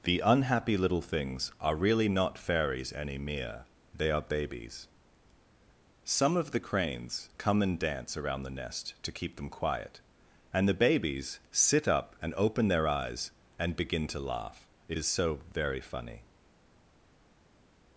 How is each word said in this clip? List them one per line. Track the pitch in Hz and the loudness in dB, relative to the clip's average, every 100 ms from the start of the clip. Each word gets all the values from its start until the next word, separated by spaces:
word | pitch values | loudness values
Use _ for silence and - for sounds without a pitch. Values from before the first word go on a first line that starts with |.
The | 87 87 | 2 4
unhappy | 90 135 131 120 113 101 | 6 4 4 0 2 2
little | 92 90 | 4 2
things | - 80 67 65 - - | 0 -2 -2 -6 -8 -2
are | 78 | -2
really | 78 98 113 107 | 2 2 4 4
not | 95 92 - | 2 0 -2
fairies | - 85 76 65 64 | -2 0 2 -2 -6
any | 71 73 69 | -6 -6 -6
mere | 71 73 58 57 - _ _ | -4 -4 -6 -10 -16 _ _
they | - 80 | -2 0
are | 76 | 0
babies. | 73 76 73 60 57 - - _ _ _ - - _ _ - _ _ _ | 0 -2 -2 -8 -12 -14 -18 _ _ _ -20 -20 _ _ -20 _ _ _
Some | - - 139 | -4 2 2
of | 175 - | 2 0
the | 120 | -4
cranes | - 101 82 62 60 - - - | 0 0 0 -4 -8 -10 -12 -4
come | 107 104 | 2 4
and | 98 85 | 2 2
dance | 80 69 62 - | 0 -2 -6 -6
around | 71 67 | -4 -4
the | 65 | -6
nest | 65 62 - - - | -8 -8 -10 -12 -10
to | - | -10
keep | - 87 - | -6 -8 -6
them | 71 | -10
quiet, | - 80 62 - - _ _ - - _ | -2 -2 -2 -6 -16 _ _ -20 -20 _
and | 92 98 | 2 4
the | 92 | 6
babies | 120 156 78 67 65 - _ | 4 4 0 -4 -8 -12 _
sit | - - 151 151 | 0 4 4 4
up | 73 - - | 2 0 -8
and | 82 - | -6 2
open | 110 123 107 | 2 4 4
their | 85 78 | 4 4
eyes | 71 62 58 - _ _ - | 0 -2 -6 -10 _ _ -4
and | 85 82 | -2 -2
begin | 85 85 78 | -2 0 -2
to | 73 | -4
laugh, | 67 60 55 - - _ - | -4 -4 -6 -14 -20 _ -6
it | 80 | -4
is | 73 | -2
so | - 85 73 - | 0 0 0 -6
very | 80 71 65 | -4 -2 -4
funny. | - 65 58 55 - _ _ _ _ - _ - _ _ _ _ _ _ _ _ _ | -6 -10 -10 -14 -20 _ _ _ _ -20 _ -20 _ _ _ _ _ _ _ _ _